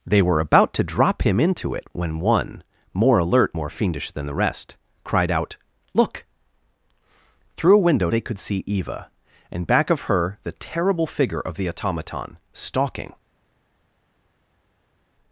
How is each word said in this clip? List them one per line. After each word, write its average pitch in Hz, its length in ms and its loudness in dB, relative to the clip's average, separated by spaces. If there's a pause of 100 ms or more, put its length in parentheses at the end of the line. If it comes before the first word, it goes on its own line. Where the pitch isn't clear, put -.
They 101 160 4
were 87 180 4
about 131 360 4
to 107 80 0
drop 98 380 0
him 98 180 2
into 143 340 0
it - 200 -8
when 82 260 -4
one, 87 440 0 (300)
more 110 260 4
alert 98 320 2
more 76 180 -4
fiendish 85 420 -4
than 71 140 -6
the 71 80 -6
rest, - 420 -4 (280)
cried 90 280 0
out, 80 240 -2 (380)
"Look!" - 320 0 (1300)
Through 185 200 6
a 190 100 4
window 101 240 4
they 113 140 2
could - 180 -8
see - 280 -2
Eva, 95 420 -4 (420)
and 90 160 -4
back 131 220 2
of 160 140 0
her 95 400 0
the 82 100 -6
terrible 170 540 -4
figure 87 340 -2
of 80 140 -6
the 92 140 -2
Automaton, 80 680 -6 (140)
stalking. - 640 -4 (2250)